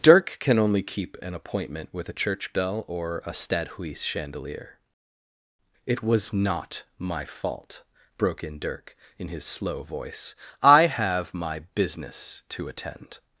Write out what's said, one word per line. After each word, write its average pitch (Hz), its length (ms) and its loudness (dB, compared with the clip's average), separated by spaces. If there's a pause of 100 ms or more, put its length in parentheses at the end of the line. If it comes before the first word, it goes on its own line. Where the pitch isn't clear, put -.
"Dirk - 380 10
can 123 180 4
only 104 240 4
keep - 400 -6
an 90 140 -8
appointment 80 560 -6
with 87 180 -6
a - 100 -10
church - 340 -4
bell 95 340 -2
or 85 320 -4
a 85 140 -8
stadhuis 82 720 -4
chandelier." 73 760 -8 (1040)
"It 120 160 0
was 110 320 2
not 98 520 -2 (120)
my 85 260 -4
fault," - 600 -8 (340)
broke 90 260 0
in 76 140 -8
Dirk - 380 -8 (240)
in 90 80 -8
his 80 180 -6
slow 80 380 -2
voice; 71 500 -8 (300)
"I 147 240 10
have 92 480 -2
my 80 240 -4 (160)
business - 760 -2
to - 180 -6
attend. - 520 -12 (220)